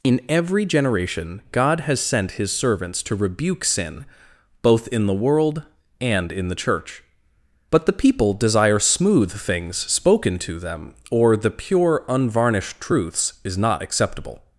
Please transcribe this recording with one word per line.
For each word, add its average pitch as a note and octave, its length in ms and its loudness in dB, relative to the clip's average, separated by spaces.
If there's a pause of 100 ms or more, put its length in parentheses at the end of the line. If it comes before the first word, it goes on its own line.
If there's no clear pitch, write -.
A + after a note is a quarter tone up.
In B2+ 240 2
every F3 380 0
generation G2 760 -2 (100)
God D3 300 0
has C#3 200 -2
sent G2 340 -2
His G2+ 200 -4
servants F2+ 500 -2
to - 120 -4
rebuke G#2 500 -4
sin, E2+ 420 -4 (560)
both A#2 280 4
in G#2+ 180 0
the G2 80 2
world D3+ 480 0 (380)
and F#2+ 300 -2
in F2+ 180 -4
the F2+ 60 -4
church. - 480 -4 (680)
But D#3+ 160 4
the F#3+ 60 4
people A#2 400 4
desire G#2+ 460 4
smooth E3 520 2
things F2 460 -6
spoken F3 640 0
to E2+ 200 -8
them, E2 360 -10 (160)
or A#2 240 6
the G#2 160 0
pure, F3 560 0
unvarnished A#2 720 0
truths - 640 -2
is F#2 140 -6
not G#2 260 0
acceptable. - 640 -6 (140)